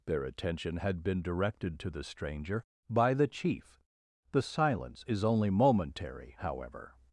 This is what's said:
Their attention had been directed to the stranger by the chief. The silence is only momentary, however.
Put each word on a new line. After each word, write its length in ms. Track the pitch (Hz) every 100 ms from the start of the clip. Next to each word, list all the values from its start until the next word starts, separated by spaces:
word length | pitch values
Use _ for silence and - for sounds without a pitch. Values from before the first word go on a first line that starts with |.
Their 180 | - 78
attention 540 | 67 - 90 82 85 85
had 260 | 98 90
been 180 | 90 92
directed 580 | 87 87 98 - 92 76
to 100 | 95
the 140 | 73
stranger 600 | 71 - 73 76 76 107 - _ -
by 240 | 113 120
the 140 | 135 143
chief. 520 | - 180 - - - _ _ _ _ _
The 100 | 139
silence 640 | - - 151 101 62 - -
is 160 | 104
only 260 | 110 113 104
momentary, 880 | 95 135 110 76 - 71 64 62 -
however. 580 | 85 65 64 60 58 - _